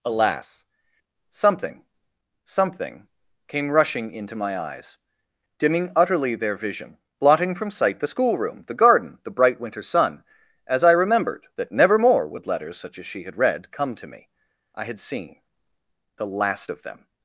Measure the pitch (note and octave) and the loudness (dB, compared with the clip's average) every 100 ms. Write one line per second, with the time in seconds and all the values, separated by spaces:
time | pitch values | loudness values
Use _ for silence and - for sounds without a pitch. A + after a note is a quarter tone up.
0 | B2 A2 G#2+ C#2+ - - _ _ _ _ | -2 2 2 0 -10 -20 _ _ _ _
1 | _ _ _ - G#3 F3+ D2+ B1+ _ _ | _ _ _ 2 2 2 -8 -12 _ _
2 | _ _ _ _ - - F#2+ - D2 B1 | _ _ _ _ -6 -2 -2 -2 -10 -10
3 | - _ _ _ _ D3 C#3+ D3+ D3 B2+ | -20 _ _ _ _ -6 0 2 2 -4
4 | A2 F#2+ G#2 A2+ G2+ F#2+ D#2 C2 - - | -8 -10 -10 -6 -6 -4 -8 -10 -18 -20
5 | _ _ _ _ _ _ D3+ E3+ F3+ E3 | _ _ _ _ _ _ 0 0 0 2
6 | F3 F3+ C3+ A2 G#2+ G2 G#2+ F#2 - - | 4 2 0 -2 -4 -4 -6 -8 -14 -20
7 | _ _ C#3 D#3 F#3 F3+ G#3 - G#2+ G2+ | _ _ 4 6 2 -4 -8 0 0 0
8 | D3 - B3+ E3+ F#2 - - A#2+ A#3 F#3+ | -6 0 0 0 -4 -6 -14 4 6 6
9 | E2 - - G#2+ B2+ A#2+ A#2 G#2+ F#2+ E3+ | 0 -14 -12 2 2 2 -10 -10 -2 0
10 | A2+ D2 _ _ _ _ - C3 E3+ E3+ | 0 -4 _ _ _ _ -4 4 6 6
11 | F#3+ A3+ F3+ - _ - F2+ A2+ F3+ A3 | 2 0 0 -8 _ -10 -6 2 4 6
12 | A#3+ F3 D#2 - - E2+ D#2 F2 F2 - | 4 2 0 -10 -6 -6 -6 -12 -14 -16
13 | E2+ G2+ F2+ F2+ B2 D#2 - - C#3+ G#2+ | -14 -12 -12 -2 -2 -2 -12 -8 -8 -8
14 | D#2+ A1+ _ _ _ _ _ - A2+ G#2+ | -16 -20 _ _ _ _ _ -14 -10 -8
15 | - - D#2+ _ _ _ _ _ _ _ | -8 -8 -10 _ _ _ _ _ _ _
16 | _ _ G#2 G2 G2+ G2 - - - G#1 | _ _ -8 -2 -2 -2 -8 -10 -12 -18
17 | _ _ | _ _